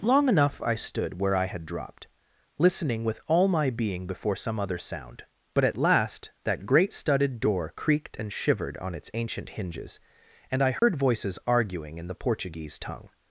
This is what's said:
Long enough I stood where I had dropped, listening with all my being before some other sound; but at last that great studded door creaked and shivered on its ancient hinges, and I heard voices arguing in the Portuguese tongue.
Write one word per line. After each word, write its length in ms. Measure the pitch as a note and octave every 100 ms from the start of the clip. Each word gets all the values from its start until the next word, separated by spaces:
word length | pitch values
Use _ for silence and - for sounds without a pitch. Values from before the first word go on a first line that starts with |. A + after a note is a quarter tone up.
Long 260 | G#3+ C#4 C#4
enough 300 | F3 C#3+ -
I 100 | -
stood 480 | A2+ - A#2 E2+ F2
where 140 | G2
I 100 | F#2+
had 180 | F#2 F2
dropped, 440 | D#2+ E2 B1+ - - _ _ _ _ -
listening 460 | F3 - D3+ A2+
with 180 | A2+ - -
all 200 | E3+ G3
my 220 | E3+ C#3+
being 380 | A#2 A2 F2+ F2+
before 280 | F#2 G#2+
some 240 | G2 - A2
other 200 | G2 F2+
sound; 460 | - D#2+ B1 A#1 - _ _
but 100 | -
at 140 | C3 -
last 540 | E3 D3+ G#2+ - - _
that 220 | - F2
great 260 | G2+ C#3+ F#3+
studded 480 | - - C#3 C#3 A#2+
door 320 | A2+ F#2+ D#2+
creaked 420 | - - D3+ - -
and 160 | G#2+
shivered 440 | - - G#2+ D2 C#2+
on 180 | F#2+
its 160 | F2 -
ancient 360 | A2+ A#2 - -
hinges, 500 | - F#2 D#2 G#1+ - _ _ _ _ _
and 140 | C3
I 80 | C3+
heard 240 | - A#3
voices 420 | D3+ C3+ A#2 G2+ F2+
arguing 540 | - A#2+ G#2+ F2 D2+ E2
in 80 | F2
the 80 |
Portuguese 640 | F2 B2+ A2+ F#2 D#2+ D#2 -
tongue. 320 | - D2 - _ _